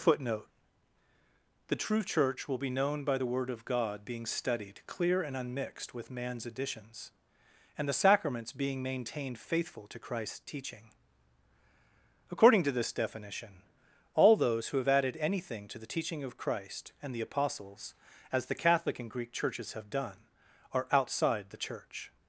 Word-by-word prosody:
Footnote: 120 -10 +2 1.2
"The - - +1
true 215 +1 +1
Church 140 -8 +1
will 135 -3 -1
be 135 0 -3
known 140 +3 0
by 135 -2 +1
the 130 - -1
Word 125 +1 -1
of 115 -2 -7
God 105 -5 -1
being 115 -1 -6
studied 115 -4 -2
clear 180 +1 +1
and 145 -5 -5
unmixed 130 +1 -5
with 120 +1 -8
man's 125 -2 -5
additions 115 -3 -6 0.7
and 150 - -1
the 140 - +1
sacraments 145 - +5
being 135 -1 -2
maintained 130 0 -4
faithful 165 -9 -3
to 115 - -11
Christ's 115 -2 -5
teaching." 120 -6 -9 1.4
According 220 -6 +9
to 140 - +2
this 120 -2 -1
definition 100 -2 -5 0.5
all 220 +1 +10
those 115 -1 +1
who 140 - 0
have 130 - -1
added 135 +1 +4
anything 150 - -2
to - - -8
the 110 +1 -10
teaching 160 -3 -3
of 125 -2 -8
Christ 100 -3 -4
and 140 -3 -6
the 115 -1 -3
apostles, 105 -9 -3 0.4
as 130 -1 +1
the - - -2
Catholic 170 -4 +3
and 115 -2 -7
Greek 120 0 -6
churches 115 - -3
have 110 -2 -10
done, 110 -5 -5 0.4
are 130 0 0
outside 115 -6 +3
the - - -14
Church. - - -7
130 Hz, 160 wpm, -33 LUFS, 115-140 Hz, 1.4 s, all